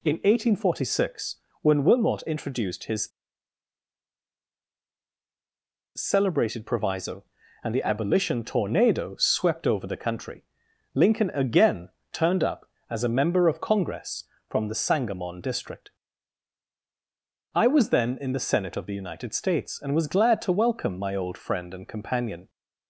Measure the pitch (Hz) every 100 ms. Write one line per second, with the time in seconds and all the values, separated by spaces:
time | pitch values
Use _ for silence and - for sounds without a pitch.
0 | 160 147 196 233 233 208 185 - 135 -
1 | 90 - - - _ _ 151 147 139 247
2 | 175 104 - 156 147 127 98 - - 110
3 | - _ _ _ _ _ _ _ _ _
4 | _ _ _ _ _ _ _ _ _ _
5 | _ _ _ _ _ _ _ _ _ -
6 | - 196 196 151 113 113 - 113 101 95
7 | - 95 _ _ _ _ 117 117 - 107
8 | 104 180 - 123 113 123 101 143 240 131
9 | 90 101 - - 175 - 139 104 95 -
10 | 117 117 - - _ _ _ _ _ 131
11 | 190 220 196 143 131 139 208 95 87 _
12 | _ - 165 185 123 85 _ _ _ 113
13 | 117 120 156 180 175 147 - 214 131 87
14 | - - - _ _ 117 107 110 - 156
15 | 120 92 87 90 131 123 - - - _
16 | _ _ _ _ _ _ _ _ _ _
17 | _ _ _ _ _ 165 233 302 220 139
18 | 117 131 135 127 - 117 95 104 95 101
19 | 95 82 117 - - 165 - - 139 151
20 | 151 185 233 233 - 180 233 233 135 90
21 | 98 98 90 90 - 95 90 92 92 107
22 | - 123 120 87 92 _ _ _